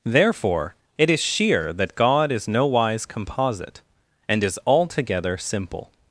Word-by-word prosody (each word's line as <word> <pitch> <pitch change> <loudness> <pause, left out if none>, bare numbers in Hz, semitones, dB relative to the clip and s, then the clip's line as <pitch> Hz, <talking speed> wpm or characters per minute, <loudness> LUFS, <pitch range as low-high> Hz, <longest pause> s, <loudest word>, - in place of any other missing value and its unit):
Therefore, 145 - +1 0.2
it 155 +2 +4
is 160 -2 +4
sheer 215 - +1
that 90 -2 -3
God 135 +5 +3
is 110 -5 -4
nowise 115 -2 +1
composite, 115 0 -5 0.5
and 105 -1 +1
is 95 -4 -1
altogether 115 - +1
simple. 95 -2 -7
115 Hz, 130 wpm, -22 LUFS, 100-145 Hz, 0.5 s, it